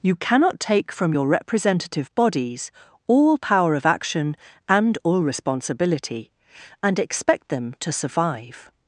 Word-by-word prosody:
You 185 -2 +2
cannot 260 - +2
take 210 -2 0
from 175 -4 -1
your 140 -2 0
representative 175 - -1
bodies 135 - -1 0.4
all 295 +6 +5
power 185 - +2
of 145 - -4
action 155 -2 0 0.3
and 215 +4 +4
all 175 +2 +2
responsibility 135 -2 -3 0.5
and 200 -2 +1
expect 320 -1 0
them 125 -4 -6
to 165 - -4
survive. 145 -5 -4
170 Hz, 130 wpm, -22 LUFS, 145-205 Hz, 0.5 s, all